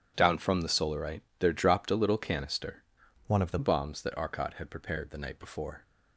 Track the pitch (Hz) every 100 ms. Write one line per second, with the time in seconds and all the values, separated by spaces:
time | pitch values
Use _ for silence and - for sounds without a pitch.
0 | _ - 87 85 - 92 82 - 78 76
1 | 76 78 _ _ 90 80 92 90 - 107
2 | 104 107 - 80 69 - - - _ _
3 | - _ - 104 87 85 71 76 73 76
4 | - - 80 - 67 - - 80 - 78
5 | 71 76 69 - - - 76 73 _ _
6 | _